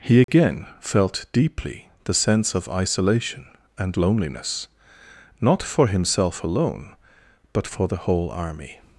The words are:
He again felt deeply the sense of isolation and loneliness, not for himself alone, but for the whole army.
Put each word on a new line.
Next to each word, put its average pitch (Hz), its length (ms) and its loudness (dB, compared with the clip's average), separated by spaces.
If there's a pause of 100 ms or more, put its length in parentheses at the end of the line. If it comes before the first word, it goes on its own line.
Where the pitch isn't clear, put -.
He 120 180 6
again 127 460 4 (140)
felt - 540 0
deeply 117 560 -2 (140)
the - 100 -2
sense 107 400 2
of 92 160 -4
isolation 95 760 0 (300)
and 92 220 -4
loneliness, 87 720 -2 (720)
not 147 200 2
for - 260 2
himself 92 540 0
alone, 92 540 -4 (560)
but 104 140 -2
for - 200 -2
the 87 220 -4
whole 87 220 0
army. 78 500 -10 (180)